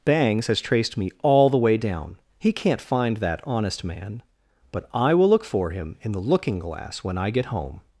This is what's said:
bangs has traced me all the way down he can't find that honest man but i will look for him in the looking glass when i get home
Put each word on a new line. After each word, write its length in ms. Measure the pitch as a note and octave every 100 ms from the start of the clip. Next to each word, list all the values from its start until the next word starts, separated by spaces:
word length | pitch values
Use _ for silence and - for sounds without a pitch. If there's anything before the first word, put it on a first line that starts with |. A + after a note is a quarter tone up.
bangs 440 | - D#3 A#2+ G#2+ A2+
has 140 | G#2+
traced 360 | - A#2+ A2+ -
me 140 | F#2+ _
all 280 | D3 C#3 C#3
the 100 | C3
way 180 | A#2 A2
down 400 | A2+ E2+ D2+ F#2+ _ _
he 120 | A3
can't 300 | A3 F#3+ B2
find 360 | - B2+ A#2+ G#2+
that 240 | F#2 D#2+
honest 400 | - A#2 G#2 -
man 400 | F2+ E2 F#2+ A2+ _ _ _ _ _
but 180 | A2 -
i 200 | A#2 C3
will 160 | E3+ F#3+
look 160 | G#3+
for 240 | - G2+ F2
him 260 | F#2 D#2 -
in 100 | A2+
the 80 | G2
looking 380 | G#2 F3+ - F#2
glass 460 | E2 D#2+ - -
when 140 | F#2+ F#2
i 120 | G2
get 160 | B2 B2
home 340 | G#2+ C2+ C#2+ _ _